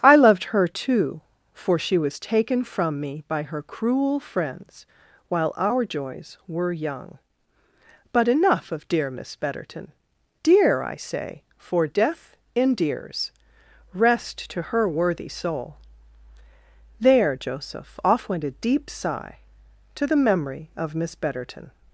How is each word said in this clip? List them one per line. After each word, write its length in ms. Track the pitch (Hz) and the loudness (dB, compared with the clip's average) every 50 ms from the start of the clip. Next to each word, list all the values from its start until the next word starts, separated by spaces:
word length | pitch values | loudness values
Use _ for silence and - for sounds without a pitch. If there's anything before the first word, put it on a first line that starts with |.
| - | 10
I 120 | 269 294 | 10 10
loved 300 | 302 269 226 208 180 - | 10 10 8 6 6 0
her 220 | - - 208 180 | -2 2 2 2
too 540 | 170 _ - - - 254 220 165 135 - 156 _ _ _ _ _ _ _ | 2 _ -6 -2 0 2 2 2 0 -4 -10 _ _ _ _ _ _ _
for 240 | - - - 180 | -8 0 0 0
she 200 | 160 - - 196 | 0 2 0 0
was 220 | 175 151 143 - - | 2 2 0 -4 -6
taken 440 | - - 226 220 220 - 254 247 247 | -6 0 0 0 2 2 0 -2 -2
from 360 | - - - 175 160 147 143 | -4 -4 -2 -2 -2 -2 -4
me 240 | 147 143 135 156 147 | -6 -8 -8 -10 -8
by 160 | _ 160 151 151 | _ -4 -4 -4
her 180 | - 160 151 | -6 -8 -10
cruel 580 | 147 - - - 220 233 254 269 277 277 285 285 | -10 -10 -8 -4 -2 0 0 0 0 0 -2 -4
friends, 680 | - - - 190 160 139 127 - - - _ - - _ _ _ _ _ _ _ _ | -6 -4 -4 -4 -2 -2 -6 -12 -18 -20 _ -20 -20 _ _ _ _ _ _ _ _
while 260 | _ 180 170 160 156 - | _ 0 0 0 0 0
our 280 | - 185 208 247 254 240 | -2 -2 0 0 0 -2
joys 540 | - - 147 139 131 135 - 156 - - _ _ | -2 -4 -6 -6 -6 -10 -12 -14 -18 -20 _ _
were 260 | - 160 170 180 175 175 | -8 -4 -2 -2 -2 -2
young. 460 | 160 151 151 139 127 - 50 - - _ _ _ _ _ _ _ _ _ _ _ _ _ - - _ _ _ | -4 -4 -6 -6 -8 -12 -16 -20 -20 _ _ _ _ _ _ _ _ _ _ _ _ _ -20 -20 _ _ _
But 160 | - 240 233 | 0 2 2
enough 440 | 240 254 302 349 392 320 170 - - | 4 4 4 4 4 4 2 0 -8
of 160 | 170 147 - | -8 -8 -4
dear 240 | _ 175 160 143 135 | _ 0 0 0 -2
Miss 240 | 131 - - - - | -6 -10 -12 -14 -10
Betterton. 560 | _ - 143 135 - - - - 160 - - _ _ _ _ _ _ _ _ _ _ | _ -6 -6 -6 -10 -14 -14 -14 -14 -14 -14 _ _ _ _ _ _ _ _ _ _
Dear, 400 | - 311 349 415 381 226 143 131 | 4 6 6 6 6 4 2 2
I 140 | 131 120 - | -2 -6 -8
say; 480 | - - - - 139 - - - - _ _ _ | -10 -10 -8 -8 -8 -8 -8 -12 -16 _ _ _
for 280 | _ - - 180 175 160 | _ -10 -2 0 0 0
death 500 | 147 _ 196 214 285 330 - _ _ _ _ _ _ _ | 0 _ 2 2 2 0 -6 _ _ _ _ _ _ _
endears. 760 | 240 254 269 254 - 170 147 127 120 - - - - - - _ _ _ _ _ _ _ _ _ - - _ - | 0 2 2 2 0 0 -2 -2 -6 -8 -10 -8 -8 -8 -10 _ _ _ _ _ _ _ _ _ -20 -20 _ -2
Rest 560 | 180 220 240 240 233 - - - - - - | 2 4 4 4 2 -4 -14 -14 -14 -14 -8
to 220 | - 180 160 - - | -8 -8 -6 -2 0
her 160 | 226 220 185 | 0 0 0
worthy 400 | 151 156 175 175 170 170 - - | 0 0 0 0 -2 -4 -8 -12
soul! 460 | - - - 175 160 131 120 151 - - - - - - - _ - - - - - - - - - _ _ _ _ _ - - - - | -10 -6 -6 -4 -4 -4 -8 -10 -14 -20 -20 -20 -20 -20 -20 _ -20 -20 -20 -20 -20 -20 -20 -20 -20 _ _ _ _ _ -20 -20 -10 2
There, 360 | 214 262 269 247 202 151 131 | 4 6 6 6 4 2 -2
Joseph, 680 | 131 - 127 127 135 - - - - 139 - - - | -4 -6 -8 -8 -8 -10 -12 -12 -12 -14 -14 -14 -2
off 280 | - 185 220 247 - - | 2 2 2 2 0 -6
went 140 | 190 170 156 | -4 -4 -4
a 80 | 143 | -6
deep 360 | 135 - - 233 262 294 - - | -6 -4 -2 0 0 0 -2 -8
sigh 520 | - - - 170 143 98 - - - - _ _ _ - - - _ _ _ _ _ | -14 -6 -6 -4 -4 -6 -8 -14 -18 -20 _ _ _ -20 -20 -20 _ _ _ _ _
to 100 | - 285 | -4 -2
the 100 | 277 311 | 0 2
memory 540 | 294 269 233 190 180 143 139 135 156 156 - _ - | 2 4 4 2 2 0 -4 -8 -10 -14 -14 _ -6
of 160 | 165 151 156 | -6 -4 -4
Miss 200 | 160 165 165 - | -4 -4 -6 -6
Betterton! 580 | _ - 147 139 127 123 - - - - 127 _ _ _ - | _ -6 -4 -4 -6 -10 -10 -14 -18 -18 -18 _ _ _ -20